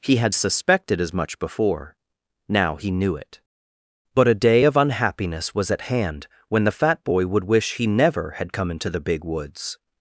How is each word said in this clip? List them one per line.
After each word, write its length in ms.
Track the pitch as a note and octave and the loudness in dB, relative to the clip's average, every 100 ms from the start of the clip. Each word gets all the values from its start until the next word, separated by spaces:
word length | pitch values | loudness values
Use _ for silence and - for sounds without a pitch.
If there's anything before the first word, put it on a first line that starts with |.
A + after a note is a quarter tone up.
He 140 | - | 2
had 200 | B2 A2+ | 2 2
suspected 680 | - G2 - - F#3 - F#2 | 0 -2 -2 2 0 2 -2
as 120 | E2+ | 0
much 260 | F2+ D#2+ - | -2 -6 -6
before. 560 | D#2+ - G#2+ D#2+ C#2+ _ _ _ _ _ - | -8 -2 -2 -2 -8 _ _ _ _ _ -4
Now 300 | G#2 E2+ D#2 | 0 0 -2
he 120 | G2+ | -4
knew 260 | F#2 G2 | 0 -2
it. 260 | D2+ - - _ _ _ _ _ _ _ | -2 -10 -20 _ _ _ _ _ _ _
But 120 | - A#2+ | 2 4
a 80 | |
day 300 | G#2+ A#2 A#2 | 4 6 6
of 140 | D3 C#3+ | 6 4
unhappiness 760 | C#3+ G#2+ A2+ - F2+ D#2+ - | 2 0 -2 -2 -6 -6 -6
was 160 | G#2 F#2+ | -4 -2
at 100 | G2 | -4
hand 460 | - B2 F#2 D2+ - _ _ | -2 -2 -2 -6 -16 _ _
when 140 | A2 | 2
the 80 | G#2+ | 2
fat 320 | - D#3 E3 | 2 0 0
boy 220 | - F#2 | 0 0
would 180 | F#2 G#2 | 2 0
wish 320 | F#2 A2 - | 2 0 0
he 120 | - A2+ | -4 0
never 440 | G#2 D#3+ C#3+ D#2+ | 2 2 0 -8
had 220 | - F2+ | -8 -8
come 180 | - F2 | -4 -4
into 180 | E2 F#2 | -4 -4
the 120 | E2+ | -4
big 240 | D#2 D#2+ | -4 -4
woods. 520 | E2 D#2+ D2 - - - _ _ | -4 -6 -8 -12 -14 -14 _ _